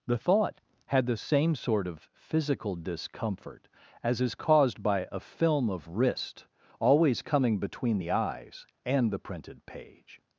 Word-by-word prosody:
The 120 0 +2
thought 185 - +2 0.3
had 130 -2 +2
the 120 -2 0
same 155 +6 +2
sort 110 -8 -1
of 80 -3 -10
physical 140 -10 -2
discomfort 90 +5 -7 0.4
as 120 +1 0
is 125 -3 0
caused 145 -7 +4
by 100 -3 0
a 95 - -5
film 150 - +1
of 85 -5 -6
wrist 115 +10 -1 0.3
always 145 -3 +5
coming 125 -8 +2
between 105 +2 -2
the 90 -3 -4
eyes - - -3 0.2
and 125 -4 +2
the 100 - -3
printed - - -12
page. - - -16
120 Hz, 150 wpm, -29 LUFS, 100-140 Hz, 0.4 s, always